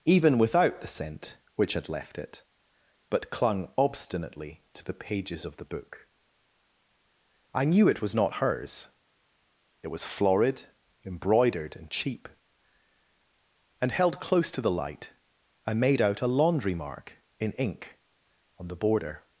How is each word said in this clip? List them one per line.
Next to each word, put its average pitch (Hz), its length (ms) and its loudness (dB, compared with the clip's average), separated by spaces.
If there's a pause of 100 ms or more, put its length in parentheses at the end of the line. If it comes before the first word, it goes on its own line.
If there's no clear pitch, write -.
Even 160 340 6
without 143 420 4
the - 60 -8
scent, - 500 -6 (180)
which 101 180 0
had 78 140 -4
left 76 300 -8
it, - 260 -12 (680)
but - 180 -2
clung 101 480 -2
obstinately 82 840 -4 (100)
to - 100 -12
the 90 120 -8
pages 95 500 -6
of 76 120 -10
the - 80 -14
book, - 420 -12 (1500)
I 135 120 0
knew 185 220 6
it 117 140 2
was 104 140 -2
not 104 220 2
hers. 71 500 -2 (960)
It 82 60 -8
was 80 160 -4
florid, 101 600 2 (400)
embroidered, 92 680 0
and 80 160 -12
cheap. - 360 -6 (1500)
And 131 120 0
held 180 280 0
close 175 320 2
to - 100 -4
the 107 100 2
light, 76 420 -6 (540)
I 110 80 -2
made 127 260 2
out 104 200 2
a 127 60 0
laundry 127 480 2
mark 73 420 -10 (220)
in 107 120 -2
ink - 480 -6 (580)
on 90 120 -12
the 87 60 -8
border. 87 500 -2 (140)